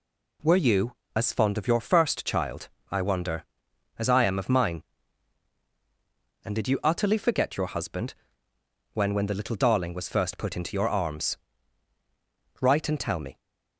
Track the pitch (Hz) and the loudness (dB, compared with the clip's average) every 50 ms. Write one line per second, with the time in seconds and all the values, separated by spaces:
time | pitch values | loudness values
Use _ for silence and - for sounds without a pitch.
0 | _ _ _ _ _ _ _ _ - 151 175 190 160 123 104 95 104 123 - _ | _ _ _ _ _ _ _ _ 2 4 4 4 4 4 4 4 2 0 -4 _
1 | _ _ _ 113 113 - - - 110 104 101 104 98 - 120 117 - - 190 170 | _ _ _ 0 0 0 2 2 2 2 2 0 0 0 0 0 2 2 4 4
2 | 160 143 - - - - - 90 76 65 62 - - - _ _ _ _ 92 98 | 4 2 -2 -4 -4 -2 -2 -2 -2 -2 -6 -10 -12 -16 _ _ _ _ -4 -2
3 | 92 101 95 90 87 90 82 82 - _ _ _ _ _ _ _ _ _ _ - | 0 0 0 0 0 -2 -4 -4 -6 _ _ _ _ _ _ _ _ _ _ -4
4 | 113 120 123 131 120 98 95 98 95 - 127 131 117 90 - - - _ _ _ | 0 2 4 4 4 2 0 -2 0 0 2 2 2 0 -2 -6 -10 _ _ _
5 | _ _ _ _ _ _ _ _ _ _ _ _ _ _ _ _ _ _ _ _ | _ _ _ _ _ _ _ _ _ _ _ _ _ _ _ _ _ _ _ _
6 | _ _ _ _ _ _ _ _ _ 101 104 110 104 127 135 - - 151 170 - | _ _ _ _ _ _ _ _ _ -4 -4 -2 0 0 -2 0 0 0 0 0
7 | - 190 214 214 - 247 226 - - - - - 92 - - 90 87 - - 90 | 0 0 0 2 0 0 0 0 -2 -2 -2 -4 -4 -2 -2 -4 -4 -4 -4 -6
8 | 107 127 - _ _ _ _ _ _ _ _ _ _ _ _ _ _ _ _ 110 | -6 -6 -8 _ _ _ _ _ _ _ _ _ _ _ _ _ _ _ _ -2
9 | 101 101 101 104 104 98 101 95 - - 120 95 139 120 113 98 87 87 85 90 | 0 2 2 0 0 0 -2 -4 -2 -4 -2 0 2 2 2 2 0 -4 -6 -6
10 | - - - 107 92 - - - - 98 - 98 87 - - 95 104 - 104 98 | -6 -2 0 0 0 0 -4 -6 -6 -4 -4 -4 -6 -4 -2 -2 0 0 0 0
11 | 87 78 76 76 - - - _ _ _ _ _ _ _ _ _ _ _ _ _ | -2 -2 -4 -4 -4 -4 -4 _ _ _ _ _ _ _ _ _ _ _ _ _
12 | _ _ _ _ _ _ _ _ _ _ _ _ 127 127 139 156 - - 156 143 | _ _ _ _ _ _ _ _ _ _ _ _ 2 2 2 2 0 -2 -4 -2
13 | - - 95 80 73 67 - _ _ _ _ _ _ _ _ | -2 -2 -2 -2 -4 -8 -12 _ _ _ _ _ _ _ _